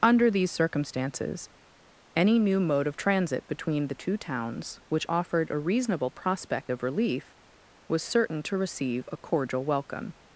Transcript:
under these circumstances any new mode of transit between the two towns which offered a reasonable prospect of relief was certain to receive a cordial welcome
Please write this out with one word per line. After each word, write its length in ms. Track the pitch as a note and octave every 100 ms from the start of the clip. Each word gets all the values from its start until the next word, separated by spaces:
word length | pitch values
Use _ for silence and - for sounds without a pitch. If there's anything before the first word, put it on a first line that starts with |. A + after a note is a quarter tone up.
under 280 | A3+ A#3+ A#3+
these 180 | G3 F#3
circumstances 960 | - E3 - - - C3 - - - - - - - - - -
any 240 | - G3 A3+
new 200 | G#3 F#3+
mode 280 | E3+ C#3+ C#3+
of 100 | -
transit 480 | G3 G3 F3 C3+
between 420 | - - - D3 C#3+
the 80 |
two 220 | - - G3+
towns 640 | - B2+ A#2 A#2 - - -
which 160 | D#3+ -
offered 420 | E3+ F3 E3+ D#3+
a 60 | D3+
reasonable 520 | D3+ A#3 A#3+ E3 C3
prospect 640 | - F#3 F#3+ - C3 -
of 140 | B2+
relief 520 | B2+ D#3 A#3 C3 - - - - - - -
was 140 | D#3+
certain 400 | - A#3 A3+ D#3
to 160 | - F#3+
receive 500 | F#3+ - C3 A#2+ -
a 60 | -
cordial 480 | - D#3 C3 B2+
welcome 480 | C#3 C#3+ - - - - -